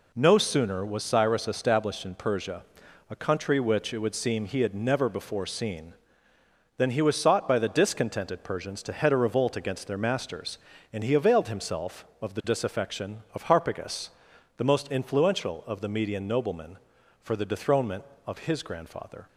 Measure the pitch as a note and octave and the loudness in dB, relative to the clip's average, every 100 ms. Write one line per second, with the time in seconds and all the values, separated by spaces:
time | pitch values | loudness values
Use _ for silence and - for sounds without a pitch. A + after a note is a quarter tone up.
0 | _ A#2+ D3 G#3 - D3 A2 F#2 G#2 G#2 | _ 4 6 6 4 0 0 -2 -4 -6
1 | - A#2 A2 A2+ - - B2 A2 G#2 - | 2 4 4 2 -2 -2 2 2 2 -6
2 | F#2+ F2+ A2+ G2 F#2+ F2 - - - - | -10 -6 -2 -2 -4 -10 -14 -20 -20 -20
3 | _ A2 - D3+ - C#3 A#2+ G#2+ - A#2 | _ -6 0 0 2 2 4 2 0 -4
4 | A2 - B2 A2+ G2+ C3+ A2+ G2+ A#2 C#3 | -4 -2 -2 -2 -2 0 0 0 0 2
5 | B2+ G2 - G#2 F#2 - A2+ E2 E2 - | 2 -2 -4 -6 -6 -4 -6 -6 -12 -20
6 | _ _ _ _ _ _ _ - C3 B2 | _ _ _ _ _ _ _ -2 0 4
7 | D#3 C#3+ D#3 G3 - B2+ A2 C#3 G3+ - | 2 4 4 4 4 2 4 4 2 2
8 | A#2 A2 F#2+ F#2 - F#2 F#2+ G2 - - | -2 -2 -6 -10 -6 -6 -6 -10 -10 0
9 | D3+ C3+ A#2+ B2+ B2 G#2 F#2+ F#2+ - G2 | 2 4 4 2 0 -2 -6 -6 -6 -2
10 | A2+ C3 - E2+ - - - - _ A2 | -2 -2 -6 -12 -12 -14 -20 -20 _ -6
11 | A2 D3 F#3 A#3 C#3 G#2 - E2+ F2+ - | 2 4 6 6 4 -6 -4 -4 -6 -10
12 | - _ G#2 G2+ A2 A2+ G#2+ - G2 - | -20 _ -6 -4 -2 0 0 -4 -6 -6
13 | G2 G#2+ - - - E3 - G#2 - - | -8 -10 -12 -12 2 2 2 -6 -8 -10
14 | - _ _ - _ - B2 C#3+ - C3 | -10 _ _ -20 _ -2 2 2 0 -6
15 | B2 C#3 - - G2 E2 - G2+ G#2 G#2+ | 0 2 2 2 -4 -8 -8 -6 -4 -2
16 | G#2 G2+ G2 B2 A2 E2+ D#2+ F#2 _ _ | -2 -2 -2 -2 -2 -6 -12 -18 _ _
17 | _ _ - A2 G2 G#2 - C#3 A#2+ F#2+ | _ _ -6 -4 -2 -2 2 2 2 -6
18 | - - - - - D3+ - E2+ E2 - | -10 -14 -12 -8 -4 -6 -6 -12 -10 -14
19 | - - F2 | -14 -16 -18